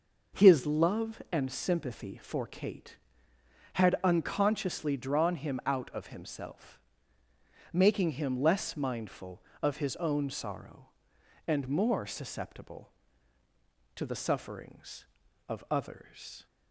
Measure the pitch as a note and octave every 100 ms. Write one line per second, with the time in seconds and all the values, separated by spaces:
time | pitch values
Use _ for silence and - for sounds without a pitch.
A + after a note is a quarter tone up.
0 | _ _ _ - G3 D3+ D3 D3+ E3+ A3
1 | A3+ A3 - D#3+ C3 - - F3 C3 -
2 | G2 G#2 - C#3+ A2+ - B2 - - -
3 | _ _ _ _ _ _ - - F3+ F3+
4 | F#3 E3+ - - G3+ A3 F3+ - D3+ C#3
5 | C3+ D3 E3+ E3+ D3 C3 - C3+ B2 A2
6 | - G2+ - - F#2+ - - - _ _
7 | _ _ _ _ _ - - E3+ F#3+ G#3
8 | F3 C3 C#3+ B2+ D3 F#3+ - - C3 A#2+
9 | G#2+ - F#2 F2+ _ - D3 C#3 C#3+ -
10 | E3 D3 C#3 - G#2+ F#2 F#2+ - - _
11 | _ _ _ - - D3 B2+ D3 A3+ F3
12 | G2+ - C3 - F#2 - - D#2+ - _
13 | _ _ _ _ _ _ _ _ _ -
14 | C3 A#2+ - C#3 - G2+ - - - -
15 | - _ _ _ - A2+ - C#3+ - G2
16 | - - - - - _ _